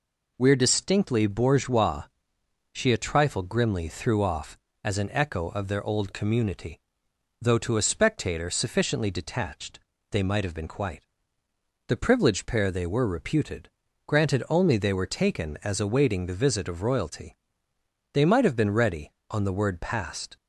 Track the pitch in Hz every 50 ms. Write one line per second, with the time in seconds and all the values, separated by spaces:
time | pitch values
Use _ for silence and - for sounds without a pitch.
0 | _ _ _ _ _ _ _ - 120 135 139 123 127 117 - - - - 190 202
1 | 196 - 127 110 107 104 98 110 120 131 139 131 - - 127 113 104 90 76 71
2 | - _ _ _ _ _ _ _ _ _ _ _ _ _ _ - - 131 113 107
3 | - - - 147 151 139 - 98 87 90 - 117 120 113 98 90 82 80 - -
4 | - 127 110 104 101 95 82 76 76 - - _ _ _ _ _ - 107 95 101
5 | 101 98 - 135 147 147 - 92 82 - - 101 98 95 104 101 - 107 107 107
6 | 101 95 - - 104 104 110 120 113 101 85 - - 80 78 _ _ _ _ _
7 | _ _ _ _ _ _ _ _ 107 120 117 117 - - 117 107 101 - - -
8 | 214 220 220 - - 95 85 80 85 87 - - - - - 196 - - - 123
9 | 113 104 92 - - - - 127 104 78 - _ - - - - _ _ _ _
10 | _ _ - 104 95 95 101 107 98 90 80 95 98 92 - - 101 92 - -
11 | _ _ _ _ _ _ _ _ _ _ _ _ _ _ _ _ _ - 123 -
12 | - - 254 254 196 123 98 - - - - 113 101 95 87 92 87 85 95 123
13 | 131 104 87 80 - - - 151 139 - - 78 - _ _ _ _ _ _ _
14 | _ - 151 147 160 143 139 120 - - - 175 190 175 123 104 101 101 98 92
15 | 92 - - - - 104 - - 82 78 76 - - 104 98 - 107 101 110 135
16 | 147 123 104 90 90 87 90 92 127 143 - 107 90 90 87 85 98 117 135 123
17 | 90 78 - - - - - _ _ _ _ _ _ _ _ _ _ _ _ _
18 | _ _ _ 143 147 170 214 269 254 185 120 113 107 104 101 113 120 107 87 76
19 | 76 - _ _ _ _ - 107 101 98 92 98 107 101 92 85 - - - 113
20 | 92 87 - - - - - _ _